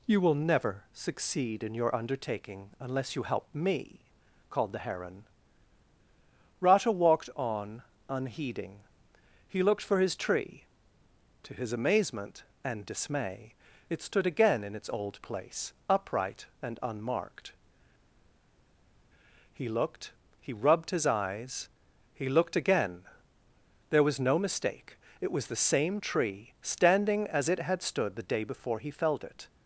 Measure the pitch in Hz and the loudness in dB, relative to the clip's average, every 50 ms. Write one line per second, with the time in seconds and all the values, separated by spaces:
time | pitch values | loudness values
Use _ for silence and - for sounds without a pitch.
0 | _ - 214 202 180 170 147 143 156 165 160 131 - 110 95 104 - _ _ - | _ 4 4 4 6 4 4 4 2 2 2 2 2 0 -4 -4 -14 _ _ -8
1 | - 175 - - - - - 160 127 113 110 104 117 107 110 117 120 117 - 117 | -8 -8 -6 -6 -8 -4 -2 -2 -2 -2 -4 -4 -6 -6 -2 0 0 0 0 0
2 | 117 117 135 131 - - 120 98 - - 98 98 98 101 - _ 135 123 127 135 | -2 -4 -6 -6 -4 -6 -6 -6 -6 -12 -12 -12 -14 -18 -16 _ -10 -4 -4 -4
3 | 135 - - 135 113 - 123 - - _ - 147 165 196 180 127 - - - - | -4 -2 -6 -6 -2 -2 -2 -2 -4 _ -6 -2 -2 0 -2 -2 -6 -10 -20 -20
4 | _ _ _ _ _ _ _ _ _ _ - 139 113 95 104 101 - 120 98 90 | _ _ _ _ _ _ _ _ _ _ -2 -2 -2 -2 -4 -8 -6 -6 -6 -6
5 | 90 87 92 101 104 _ _ _ _ _ _ _ _ _ _ _ _ _ _ _ | -8 -12 -14 -16 -20 _ _ _ _ _ _ _ _ _ _ _ _ _ _ _
6 | _ _ _ _ _ _ _ _ _ _ _ _ 180 180 190 202 - 240 208 175 | _ _ _ _ _ _ _ _ _ _ _ _ 8 8 8 8 6 0 2 6
7 | 175 165 160 160 - - - - 131 117 110 104 101 104 107 120 - _ _ _ | 6 6 6 6 2 -12 -8 -4 -2 -2 -2 -2 -4 -6 -12 -14 -16 _ _ _
8 | _ - 139 131 131 127 104 156 151 127 104 - 95 95 101 104 - _ _ _ | _ -6 -4 -4 -4 -6 -6 -6 -6 -6 -6 -6 -8 -10 -14 -20 -20 _ _ _
9 | _ _ _ _ _ _ - _ - _ - 190 180 196 208 - - - 202 185 | _ _ _ _ _ _ -20 _ -18 _ -2 2 4 4 2 2 2 0 4 4
10 | 190 180 - - - - 190 139 - - - - - _ _ _ _ _ _ _ | 4 2 0 -4 0 0 0 0 0 -4 -12 -20 -20 _ _ _ _ _ _ _
11 | _ _ _ _ _ _ _ _ - - - - 127 107 120 113 120 151 202 220 | _ _ _ _ _ _ _ _ -18 -16 -8 -6 -4 -4 -2 0 2 2 4 2
12 | 190 - - 107 101 - - - - _ _ _ - 135 117 107 98 - 104 - | 2 0 -4 -8 -10 -10 -14 -20 -20 _ _ _ -6 -6 -6 -6 -8 -8 -8 -8
13 | - - 147 143 120 95 95 107 110 107 _ _ - - - - _ _ 170 - | -4 -4 -2 -2 -2 -4 -6 -10 -14 -20 _ _ -20 -20 -20 -20 _ _ -8 -8
14 | - - - 202 175 185 151 - 220 208 143 110 101 101 104 107 - - - 107 | -8 -2 -2 0 0 0 4 4 6 6 6 2 -2 -6 -8 -8 -6 -6 -4 -4
15 | 104 101 - - - - 117 95 101 - - - - - _ _ _ - 190 196 | -4 -6 -6 -10 -10 -8 -8 -8 -8 -10 -12 -10 -10 -12 _ _ _ 0 0 0
16 | - - - 110 92 98 107 - - - _ _ - 120 113 - - 120 110 104 | 0 -2 -2 -2 -2 -2 -6 -12 -20 -20 _ _ -8 -8 -8 -6 -6 -6 -6 -6
17 | 107 120 123 101 87 - _ - _ - - _ _ _ _ _ _ _ _ _ | -4 -4 -4 -4 -4 -8 _ -20 _ -20 -20 _ _ _ _ _ _ _ _ _
18 | _ _ _ _ _ _ _ _ _ _ _ _ _ _ _ _ _ _ _ _ | _ _ _ _ _ _ _ _ _ _ _ _ _ _ _ _ _ _ _ _
19 | _ _ _ _ _ _ _ - - _ _ - 135 113 110 113 139 160 - - | _ _ _ _ _ _ _ -20 -20 _ _ -8 -6 -2 0 0 0 0 -2 -12
20 | - - - _ _ _ _ _ - - 120 104 113 147 160 170 160 - 190 170 | -16 -16 -16 _ _ _ _ _ -12 -10 -8 2 6 6 6 6 4 -4 -4 0
21 | 143 147 117 104 101 92 98 107 120 127 - - - - _ _ _ _ _ _ | 2 2 2 2 0 -2 -4 -6 -8 -10 -10 -12 -12 -14 _ _ _ _ _ _
22 | _ _ _ - 139 131 131 160 170 - - 170 131 - 190 170 113 90 87 87 | _ _ _ -6 -4 4 4 4 4 4 -2 0 2 4 4 4 2 0 -4 -10
23 | - - - - _ _ _ _ _ _ _ _ _ _ _ _ _ _ 156 151 | -16 -20 -20 -20 _ _ _ _ _ _ _ _ _ _ _ _ _ _ 4 4
24 | 143 151 135 131 131 127 139 170 202 185 - - - 113 - - - - - _ | 4 4 2 2 2 2 2 2 0 -2 -4 -2 -4 -4 -4 -6 -18 -20 -20 _
25 | _ - - - 175 - - 147 120 - 120 - - - 160 139 147 175 202 208 | _ -20 -10 -6 -6 -2 -2 -4 -4 -4 -4 -2 0 2 4 2 2 2 -2 -4
26 | - - - 165 127 107 95 101 117 - _ _ - - - - 180 170 185 202 | -6 -2 0 2 0 0 -2 -6 -14 -20 _ _ -10 -10 0 4 6 6 6 6
27 | 208 214 208 208 208 - - 147 135 160 185 - 131 147 185 175 - - - - | 4 2 0 0 -2 0 0 0 2 2 0 0 0 -4 -4 -4 -4 -6 -2 -2
28 | 113 101 95 113 107 - 127 110 110 107 131 - - 127 117 107 110 147 135 - | -2 -2 -4 -6 -4 -2 -2 -2 -2 -4 -8 -8 -4 -4 -4 -4 -4 -10 -4 0
29 | 165 156 147 113 - 82 - - - - _ _ _ | 0 0 0 0 -4 -12 -14 -16 -20 -20 _ _ _